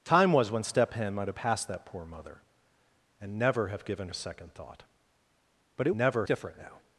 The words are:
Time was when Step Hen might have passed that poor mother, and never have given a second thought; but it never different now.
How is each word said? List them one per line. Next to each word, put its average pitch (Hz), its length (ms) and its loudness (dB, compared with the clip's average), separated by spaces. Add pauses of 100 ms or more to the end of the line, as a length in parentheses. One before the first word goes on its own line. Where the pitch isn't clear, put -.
Time 180 300 6
was 120 180 4
when 113 120 -2
Step - 300 2
Hen 104 200 -4
might 101 140 -4
have 95 100 -6
passed 113 320 -2
that 90 180 -10
poor 87 200 -12
mother, 80 380 -16 (800)
and 101 160 -10
never 120 320 2
have 101 160 -10
given 98 240 -6
a 90 60 -10
second 87 400 -12
thought; - 300 -18 (920)
but 135 120 0
it 185 80 0
never 117 320 2
different 95 340 -4
now. - 200 -20 (200)